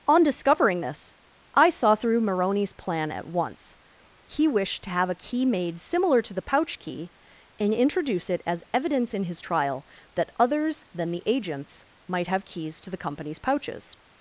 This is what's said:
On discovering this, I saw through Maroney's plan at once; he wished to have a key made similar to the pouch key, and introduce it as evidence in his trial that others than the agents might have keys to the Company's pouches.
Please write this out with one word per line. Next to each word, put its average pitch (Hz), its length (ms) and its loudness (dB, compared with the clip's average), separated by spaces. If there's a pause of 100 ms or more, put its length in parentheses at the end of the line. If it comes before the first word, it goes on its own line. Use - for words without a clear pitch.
On 330 160 8
discovering 262 580 4
this, 143 360 -6 (380)
I 311 160 6
saw 214 260 4
through 233 260 2
Maroney's 196 520 0
plan 156 380 -4
at 92 160 -8
once; 160 500 -4 (480)
he - 220 0
wished 208 360 0
to 196 60 -8
have 180 200 0
a 180 60 -2
key 247 300 -2
made 180 340 0
similar 330 420 2
to 214 120 -10
the 180 80 -4
pouch - 380 0
key, 156 320 -10 (480)
and 208 140 2
introduce 254 560 0
it 180 160 -2
as 175 180 -2 (100)
evidence 262 400 0
in 202 120 -2
his 170 160 -6
trial 143 480 -2 (280)
that 175 240 0
others 302 540 0
than 170 180 -4
the 170 140 -6
agents 180 600 -4 (220)
might 180 200 -2
have 190 180 -2
keys 156 360 -6
to - 80 -12
the 180 80 -8
Company's 151 420 -6
pouches. - 580 -4 (240)